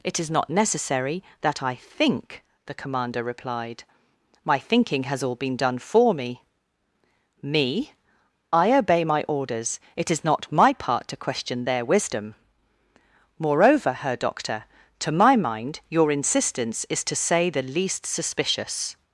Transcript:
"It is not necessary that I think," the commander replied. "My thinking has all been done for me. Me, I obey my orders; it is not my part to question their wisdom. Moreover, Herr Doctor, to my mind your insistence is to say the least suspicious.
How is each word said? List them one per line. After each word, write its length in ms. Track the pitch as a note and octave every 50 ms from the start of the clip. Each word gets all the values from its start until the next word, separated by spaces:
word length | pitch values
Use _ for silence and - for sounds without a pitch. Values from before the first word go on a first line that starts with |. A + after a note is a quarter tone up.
| _
"It 160 | F3+ F3+ -
is 120 | E3+ D#3
not 180 | E3 D3 - -
necessary 720 | D3+ G3+ A3 - - D#3 - - C#3+ C3 B2+ C3+ D#3+ F#3 _ - - _
that 200 | - D3+ C#3 -
I 140 | C#3 B2+ B2+
think," 680 | - - - - - D4+ C#4+ E3 - - _ - - _ _ _ _ _
the 80 | - C3+
commander 500 | - - C#3 C3 B2+ B2 A#2+ A#2+ B2 A#2
replied. 600 | B2 A#2+ - - C3 A#2+ A#2+ A#2 A#2 A#2 - - _ _ _ _ _ _ _ _ _ _ _ _
"My 140 | D#3+ D3
thinking 460 | C3 - - A#3 A#3+ A#3 - D3+ C3+ C3
has 180 | C3 C#3+ B2+
all 140 | C#3+ B2+ B2+
been 200 | - C#3 C3 C3
done 220 | A#2+ C3+ B2+ B2
for 380 | B2 - - - A3+ A#3+ A#3+ F#3
me. 280 | C#3+ B2 B2 B2 - _ _ _ _ _ _ _ _ _ _ _ _ _ _ _ _ _ _ _ _ -
Me, 500 | C#3+ D3+ D#3 C#3 B2 C#3 G#3+ D4+ - _ _ _ _ _ _ _ _ _ _ _ _
I 220 | - E3 F3 G#3+ C4
obey 300 | C#4 G#3 - F3 E3+ E3
my 200 | D#3+ D3+ D3+ -
orders; 520 | - D3+ C#3 C3+ B2+ A#2+ A2+ A#2 - - - _ - _
it 140 | - E3 -
is 140 | E3+ C#3+ -
not 280 | D#3+ D3 - - -
my 220 | D3 D#3+ G#3 C4 C#4
part 340 | _ - - B2 - - -
to 140 | - _ -
question 440 | - C3 - - - C3 B2 B2
their 180 | C3 B2+ B2 A#2+
wisdom. 520 | A#2+ E3+ G#3 - - - A2 G#2 G#2+ A2 _ _ _ _ _ _ _ _ _ _ _ _ _ _ _ _ _ _ _ _
Moreover, 540 | _ D#3+ D3+ C#3+ D3 F#3+ B3 D4+ C#4+ - C#3
Herr 240 | B2+ - - C#3 B2
Doctor, 480 | A#2 C3 - - - - - A#2 G#2+ - _ _ _ _ _ _ _
to 120 | - D#3
my 240 | D3+ E3+ G#3 B3+ C#4
mind 460 | A3+ E3+ A#2+ A2 G#2+ A2+ C#3 D#3+ - _ _
your 220 | D#3+ E3 D#3+ D3
insistence 760 | D3 C#3+ C#3 - - C#4 - - - C3+ A#2 A2+ A2 - -
is 160 | _ D#3+ - -
to 120 | - D3+
say 340 | - - - F3 E3+ F3 F3+
the 120 | D3+ C#3+
least 440 | C3 C3 C3 E3+ F#3+ F#3 - - -
suspicious. 880 | - - - D#3+ - - - D3 - - - - - - - - - - _ _ _